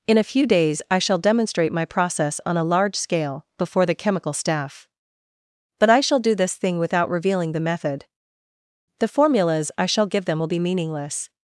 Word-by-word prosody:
In 220 Hz, 0 st, +6 dB
a 220 Hz, -, +4 dB
few 270 Hz, +7 st, +1 dB
days 160 Hz, -, +2 dB
I 185 Hz, 0 st, +3 dB
shall 190 Hz, +1 st, +2 dB
demonstrate 205 Hz, -4 st, +1 dB
my 165 Hz, -1 st, -2 dB
process 165 Hz, -5 st, -1 dB
on 175 Hz, -, -1 dB
a 165 Hz, -, 0 dB
large 185 Hz, +4 st, +1 dB
scale 150 Hz, -5 st, -3 dB
before 185 Hz, +1 st, +1 dB
the 170 Hz, -1 st, 0 dB
Chemical 175 Hz, -6 st, -2 dB
Staff. 145 Hz, -3 st, -4 dB, 0.9 s
But 215 Hz, -, +5 dB
I 235 Hz, +4 st, +8 dB
shall 285 Hz, -1 st, +3 dB
do 225 Hz, -2 st, +2 dB
this 185 Hz, -2 st, 0 dB
thing 180 Hz, -3 st, -2 dB
without 170 Hz, +1 st, 0 dB
revealing 175 Hz, -1 st, -1 dB
the 160 Hz, -, -4 dB
method. 160 Hz, -3 st, -4 dB, 0.9 s
The 225 Hz, -, +1 dB
formulas 190 Hz, -, +2 dB
I -, -, +1 dB
shall 215 Hz, +3 st, +2 dB
give 200 Hz, -1 st, -3 dB
them 165 Hz, -3 st, -2 dB
will 160 Hz, -, -2 dB
be 175 Hz, 0 st, -2 dB
meaningless. 160 Hz, -5 st, -4 dB
175 Hz, 185 wpm, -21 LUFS, 160-205 Hz, 0.9 s, I